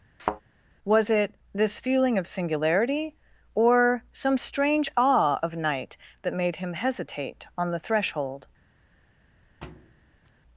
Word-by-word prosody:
Was 215 +1 +3
it 210 -2 +2 0.2
this 210 +1 +2
feeling 260 -3 +2
of 185 - -1
singularity, 190 - 0 0.4
or 245 +1 +4
some 270 0 +2
strange 290 +3 +2
awe 245 - +4
of 165 0 -3
night 155 -5 -3 0.2
that 180 - -3
made 175 -2 -2
him 180 -1 -6
hesitate 190 - -5
on 175 0 -2
the 170 - -3
threshold? 145 -10 -2
210 Hz, 110 wpm, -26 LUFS, 170-250 Hz, 0.4 s, or